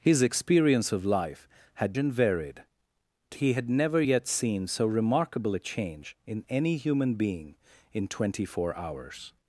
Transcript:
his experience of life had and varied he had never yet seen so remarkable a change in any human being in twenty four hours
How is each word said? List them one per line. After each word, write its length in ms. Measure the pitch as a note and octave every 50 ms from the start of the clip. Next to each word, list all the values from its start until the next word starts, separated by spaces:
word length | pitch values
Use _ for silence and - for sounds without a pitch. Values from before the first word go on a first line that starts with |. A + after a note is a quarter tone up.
his 220 | _ E3 E3 C3+ B2+
experience 680 | A#2+ - - - - F3+ E3+ D#3 D3 C3+ A#2+ G#2+ -
of 140 | A2+ F#2+ F#2
life 420 | G2 G2+ F#2+ E2+ D#2 C#2+ - - _ _ - - _ _
had 180 | - G#2 G2+ F#2+
and 160 | C3 C#3+ D3 B2
varied 500 | A#2+ B2 G#2+ F#2 E2+ D#2 C#2+ C2+ - - _ _ _ _ _ _ _ _ _ _ _ _ _ -
he 180 | - C#3+ C3+
had 180 | A#2+ C3 B2 A#2+
never 320 | B2 C3+ D3+ D#3+ D#3 E3
yet 280 | D3+ C3+ C3 B2 -
seen 380 | - - - - A#2 G#2 F#2+ F#2+
so 200 | F2+ - - A#2
remarkable 680 | A2 A2 A2+ A2 A2+ B2+ D#3 E3+ - - B2+ G#2+ G#2+ G2
a 60 | F2+
change 560 | - - - - G#2 F2 D#2 D2 C#2+ - - _ _
in 200 | - G#2+ A2 -
any 300 | _ B2 C3+ D#3 E3 E3
human 380 | C#3+ B2 D3+ C#3+ C#3 C3+ B2+ A#2
being 400 | G#2 G#2+ G#2 F#2 E2 D#2 D2+ D2+ _ _ _ - - _ _
in 160 | _ A2 G2
twenty 380 | - - - A2+ G#2 - - G2+
four 280 | - - F2+ F2 E2+ D#2
hours 560 | E2 F2 D#2+ D2 C2 B1 B1+ - - - - _ _ _